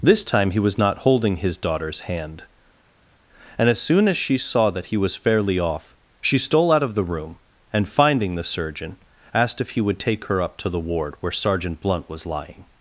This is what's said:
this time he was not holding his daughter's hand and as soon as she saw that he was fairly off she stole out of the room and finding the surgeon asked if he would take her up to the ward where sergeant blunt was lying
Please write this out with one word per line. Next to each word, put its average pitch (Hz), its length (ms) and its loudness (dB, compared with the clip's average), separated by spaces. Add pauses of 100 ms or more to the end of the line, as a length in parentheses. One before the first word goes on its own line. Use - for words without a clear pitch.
this 196 200 6
time 101 260 2
he 95 100 0
was 101 200 2
not 101 200 2
holding 113 380 2
his 85 220 -2
daughter's 80 420 -4
hand 80 440 -8 (1120)
and 117 140 4
as 117 100 0
soon 196 260 4
as 185 120 0
she - 180 0
saw 113 320 0
that 90 180 -4
he - 120 -4
was 95 200 0
fairly 104 420 2
off 82 360 -4 (260)
she - 160 0
stole 165 360 2
out 151 100 4
of 113 140 -4
the 101 80 2
room 82 340 -6 (320)
and 104 160 2
finding 123 500 2
the 85 60 -4
surgeon 80 540 -6 (380)
asked 117 260 0
if 117 100 -4
he 113 120 0
would 101 160 2
take 110 260 -2
her 95 160 0
up 85 160 -4
to - 140 -4
the 85 100 -2
ward 82 400 -4
where 87 120 -4
sergeant 90 480 -2
blunt 90 280 -2
was 80 160 -10
lying 80 400 -8 (160)